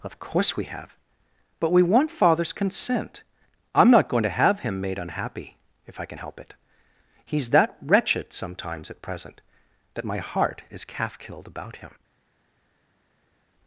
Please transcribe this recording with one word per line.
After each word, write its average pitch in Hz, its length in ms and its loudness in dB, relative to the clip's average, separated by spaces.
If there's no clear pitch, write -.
"Of - 160 -12
course - 380 -2
we 101 80 -4
have." 76 300 -12
"But 165 120 0
we 180 120 6
want 233 280 4
father's 165 420 2
consent. - 720 -2
I'm 180 180 8
not 196 180 6
going 117 140 2
to 104 60 0
have 143 320 0
him 98 200 -4
made 95 180 -4
unhappy, 92 580 -8
if - 120 -16
I 87 60 -6
can 78 140 -12
help - 220 -12
it. - 160 -18
He's 139 240 -2
that 156 320 4
wretched 156 520 0
sometimes 85 560 -8
at - 120 -14
present 87 400 -10
that 120 120 -8
my 104 140 -4
heart - 520 -2
is - 160 -6
calf - 340 -8
killed 87 280 -14
about 90 300 -12
him." - 200 -18